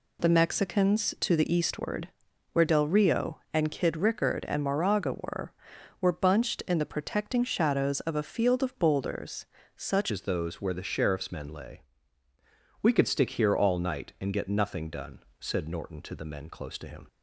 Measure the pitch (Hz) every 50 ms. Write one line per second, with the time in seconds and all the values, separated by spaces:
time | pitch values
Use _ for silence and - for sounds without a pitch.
0 | _ _ _ - - 170 170 165 165 165 - - 202 - - 202 196 196 208 220
1 | - - - - - - 175 151 - - 170 175 165 - - - - - - -
2 | - - _ _ _ _ _ _ _ _ _ 170 165 156 160 151 151 147 175 214
3 | 208 175 127 - - - 151 _ _ _ - 156 151 151 - - - 170 156 156
4 | 175 220 220 - - 131 - - - - - 151 143 139 139 147 170 196 208 208
5 | 175 135 - - - - - - - - _ _ - - - - - - - _
6 | - 180 170 _ - 185 190 220 233 - - - - - 180 160 151 - - 151
7 | - - - 208 208 _ - 240 247 - - - 170 147 139 139 139 139 143 -
8 | - 170 151 151 147 - - - 226 247 254 254 269 254 _ _ 175 160 147 139
9 | - - - - - - - - - _ _ - - _ _ - - - 202 196
10 | 202 - 107 92 - 101 92 87 82 82 - - 101 95 90 87 104 - - -
11 | 123 104 95 95 - - 90 78 73 73 78 76 67 57 - - _ _ _ _
12 | _ _ _ _ _ _ _ _ _ _ _ _ _ _ _ _ - 247 233 -
13 | 131 - - - 135 - - - 110 104 101 - 101 98 90 90 87 90 78 71
14 | - - _ _ 95 98 95 101 - 92 101 104 104 - - 85 80 80 78 71
15 | 67 71 71 - _ _ _ _ - - - 98 80 78 85 85 - - 80 76
16 | - - 92 80 85 78 73 71 71 80 - - 67 67 - - - 73 76 82
17 | 82 - _ _